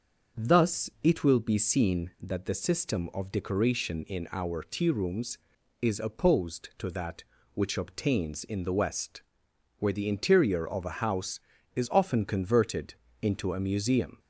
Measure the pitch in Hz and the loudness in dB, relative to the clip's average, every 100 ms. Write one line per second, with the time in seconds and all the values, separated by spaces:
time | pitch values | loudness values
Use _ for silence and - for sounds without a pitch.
0 | _ _ _ - 113 175 165 - - _ | _ _ _ -8 4 6 6 0 -8 _
1 | 165 165 143 127 113 107 - 139 104 90 | 2 4 4 4 4 0 2 4 4 2
2 | 90 _ 98 92 98 95 - 170 - 95 | -2 _ -6 -6 -4 -4 -2 -2 -2 -4
3 | 85 95 98 104 - 98 120 120 - 80 | -4 -6 -4 -4 -2 2 2 0 -4 -6
4 | 78 92 85 95 87 82 - - 170 120 | -4 -8 -6 -4 -4 -6 -8 -2 0 0
5 | 90 95 120 - _ _ _ _ 120 104 | -2 -2 -6 -10 _ _ _ _ -2 -2
6 | 113 - 180 135 85 - - - 92 90 | -6 0 2 2 0 -10 -16 -8 -6 -4
7 | 85 - - _ _ - 101 - 85 - | -8 -10 -20 _ _ -2 -2 -2 -6 -4
8 | 143 120 80 76 - 104 90 95 87 - | 0 0 0 -6 -6 -4 0 0 0 -2
9 | - - _ _ _ _ _ _ 104 98 | -10 -14 _ _ _ _ _ _ -2 0
10 | 104 104 - 185 123 85 82 98 87 - | -2 -2 4 4 6 2 -2 -4 -6 -4
11 | 113 95 - - _ _ _ - 123 190 | -2 -2 -4 -12 _ _ _ -6 2 2
12 | 185 120 101 98 92 120 107 85 71 - | 2 0 0 -2 2 2 2 -2 -8 -18
13 | _ _ 107 98 95 90 95 101 107 127 | _ _ -2 -2 -2 -2 -2 0 2 0
14 | 78 - | 0 -10